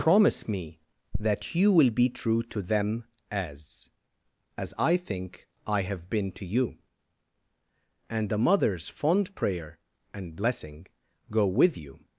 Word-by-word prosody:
Promise 200 +6 +5
me 85 -7 -5 0.4
that 105 - -1
you 195 +5 +5
will 155 -10 +7
be 125 +3 +3
true 115 -1 0
to 110 -3 -5
them 105 +4 0 0.3
as 80 -7 -5 0.7
as - - -2
I 170 +2 +4
think 95 - -7 0.2
I 105 -2 +1
have 90 -2 -6
been 100 -3 -1
to 95 - -9
you 115 +7 -1 1.3
and 110 -2 -1
the 105 +1 -1
mother's 110 - +3
fond 190 +6 +1
prayer 85 - -3 0.4
and 90 -5 -8
blessing 90 -7 -2 0.4
go 105 -1 +3
with 135 - +4
you." 70 -3 -12
105 Hz, 140 wpm, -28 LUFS, 90-125 Hz, 1.3 s, will